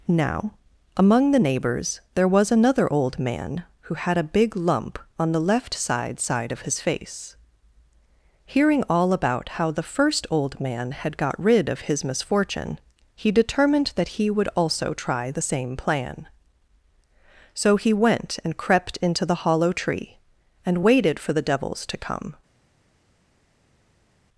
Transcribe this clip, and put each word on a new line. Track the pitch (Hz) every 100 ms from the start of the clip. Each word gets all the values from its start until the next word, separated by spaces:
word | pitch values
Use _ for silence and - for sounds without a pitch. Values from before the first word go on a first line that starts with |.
| -
Now, | 170 135 80 214 _ _ _ _ -
among | 196 233 277
the | 277
neighbors | 143 127 127 123 - - _
there | - 185
was | 196 208
another | 226 240 269 175
old | 147 131 -
man | 135 78 - 170 - _
who | -
had | 160 - 175
a | 156
big | 202 226
lump | 202 170 135 - - - -
on | 160
the | 160
left | 165 233 -
side | - - 120 120 127
side | - 123 117
of | 120
his | - -
face. | - 143 - - - - _ _ _ _ _ _ _ _ _ _
Hearing | - 269 302 294 -
all | 170 180
about | 185 131 123 -
how | - 160
the | 156
first | 160 - 294 302 -
old | 156 139 -
man | 131 120 123
had | 143 156 147
got | 143 -
rid | 185 233 131
of | 123
his | - 147
misfortune, | 139 131 - 202 190 - 67 - _ _ _
he | - 214
determined | 208 226 - 285 294 277
that | - 175
he | - 214
would | 208 202
also | - 160 - -
try | 156 - 127 123
the | 151
same | - 143 127 131
plan. | - 147 123 - 160 _ _ _ _ _ _ _ _ _ _ - -
So | - 208 208
he | 226
went | 208 233 180 - -
and | 165 156
crept | - 185 - -
into | 180 165 175
the | 175
hollow | 170 160 170
tree, | 180 - - - _ _ _ _ _ -
and | 175
waited | 196 262 170 143
for | -
the | 156
devils | 151 135 - - -
to | -
come. | - - - - _ _ _ _ _ _ _ _ _ _ _ _ _ _ _ _ _ _ _